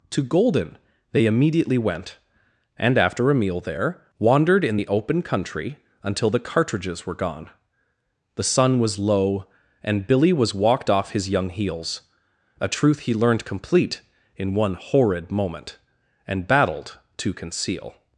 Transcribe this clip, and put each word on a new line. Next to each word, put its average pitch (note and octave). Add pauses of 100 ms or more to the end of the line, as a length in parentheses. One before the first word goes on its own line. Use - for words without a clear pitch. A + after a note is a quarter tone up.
To D3
Golden D3 (340)
they A2+
immediately C3
went, F#2 (600)
and B2
after A2+
a D3
meal F#2+
there, F#2 (160)
wandered D#3
in A2
the G#2
open B2+
country F#2+ (240)
until G2+
the A#2+
cartridges F#2+
were F2+
gone, E2 (840)
the G2+
sun C3
was G#2
low, G2+ (360)
and G#2
Billy C3+
was B2+
walked A2
off G2
his G2
young F#2+
heels E2+ (580)
a G2
truth D3
he A#2
learned A2+
complete - (340)
in F#2+
one G2+
horrid F2+
moment, F#2 (500)
and F#2+
battled F#2 (180)
to G2
conceal. - (200)